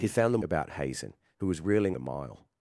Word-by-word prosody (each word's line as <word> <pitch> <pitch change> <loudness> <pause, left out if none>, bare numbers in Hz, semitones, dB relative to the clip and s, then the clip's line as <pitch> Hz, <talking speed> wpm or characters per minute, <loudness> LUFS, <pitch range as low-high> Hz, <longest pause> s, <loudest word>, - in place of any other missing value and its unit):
He 110 - +3
found 115 +2 +4
them 115 -2 +3
about 75 -5 -1
Hazen, 65 -3 -5 0.2
who 100 - -2
was 85 -4 -1
reeling 100 -1 +4
the - - -4
mile. 65 +1 -8
90 Hz, 230 wpm, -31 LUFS, 70-105 Hz, 0.2 s, found